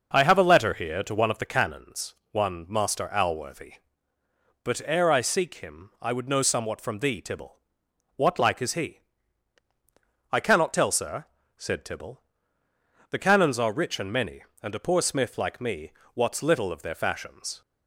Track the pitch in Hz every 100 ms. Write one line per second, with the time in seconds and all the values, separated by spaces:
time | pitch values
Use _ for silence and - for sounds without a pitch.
0 | _ 139 139 190 180 165 110 - 82 82
1 | - 104 110 107 - 131 95 67 62 -
2 | - _ _ 107 98 85 82 110 101 -
3 | 92 101 90 80 71 67 69 - _ _
4 | _ _ _ _ _ _ - 117 117 165
5 | 175 135 113 - 180 - 85 76 92 _
6 | 113 123 123 139 131 127 110 104 - 104
7 | 139 113 - 95 65 _ _ _ _ _
8 | _ - 147 - 117 98 123 170 131 _
9 | _ _ _ _ _ _ _ _ _ _
10 | _ _ _ 123 - 202 160 - 120 -
11 | 80 113 - _ _ _ - 90 - 85
12 | 92 135 _ _ _ _ _ _ _ _
13 | _ 127 190 202 165 120 117 104 147 -
14 | 98 123 98 69 _ _ 107 107 - 180
15 | - 143 117 - 90 - 123 85 80 _
16 | _ - 117 - 143 151 95 80 85 80
17 | 101 85 - 67 - - _ _